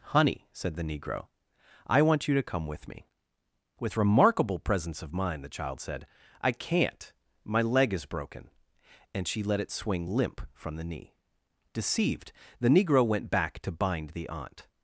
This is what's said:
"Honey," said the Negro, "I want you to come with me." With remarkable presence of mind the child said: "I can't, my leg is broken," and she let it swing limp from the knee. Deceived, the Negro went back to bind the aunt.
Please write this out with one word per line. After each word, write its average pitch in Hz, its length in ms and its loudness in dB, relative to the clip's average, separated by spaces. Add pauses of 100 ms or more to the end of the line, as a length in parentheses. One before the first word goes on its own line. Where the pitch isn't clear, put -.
"Honey," - 500 2
said 85 240 -6
the 82 80 -4
Negro, 71 440 -6 (600)
"I 135 140 6
want 156 260 4
you 147 80 2
to 135 80 2
come 80 240 -4
with 76 200 -8
me." - 180 -14 (760)
With 117 180 -2
remarkable 107 600 4
presence 85 420 -2
of 76 120 -10
mind 85 300 -2
the 69 60 -12
child 67 300 -8
said: 69 260 -8 (360)
"I 131 100 2
can't, - 640 -2 (300)
my 113 180 0
leg 117 320 2
is 85 120 -4
broken," 71 440 -8 (640)
and 92 140 -2
she 107 160 -4
let 101 160 0
it - 120 -4
swing 90 360 -4
limp 104 360 -2 (120)
from 78 220 -10
the 82 80 -8
knee. 82 300 -10 (600)
Deceived, 113 580 -2 (280)
the 123 80 2
Negro 147 380 6
went 107 240 -2
back 85 300 -2
to 95 120 -6
bind 82 380 -2
the 85 180 -8
aunt. - 380 -12 (180)